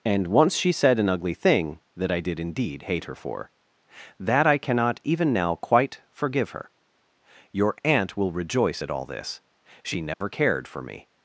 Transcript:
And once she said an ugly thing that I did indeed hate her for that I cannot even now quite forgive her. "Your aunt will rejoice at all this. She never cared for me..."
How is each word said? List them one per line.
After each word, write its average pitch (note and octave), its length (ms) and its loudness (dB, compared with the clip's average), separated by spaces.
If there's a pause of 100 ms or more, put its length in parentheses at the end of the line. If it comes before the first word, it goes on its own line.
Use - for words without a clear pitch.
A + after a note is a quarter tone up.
And G2+ 240 2
once C#3 280 4
she - 160 0
said B2+ 280 4
an G#2 100 2
ugly F2 260 -2
thing E2+ 440 0 (160)
that F2 160 -2
I F2 100 0
did E2+ 180 -4
indeed E2 440 -6
hate E2+ 220 -4
her C#2 100 -10
for G#1+ 360 -10 (680)
that B2 300 2
I D3 100 4
cannot A#2+ 460 0
even D#3+ 280 0
now F2 260 2
quite - 420 2 (100)
forgive C3+ 420 -2
her. - 200 -14 (800)
"Your G2+ 320 2
aunt B2+ 340 0
will G2 140 0
rejoice F2 500 -2
at C#2+ 100 -6
all C2+ 140 -4
this. B1+ 380 -10 (400)
She F2 200 -6
never D#2+ 280 -6
cared F2+ 400 -2
for - 140 -12
me..." A1 260 -14 (160)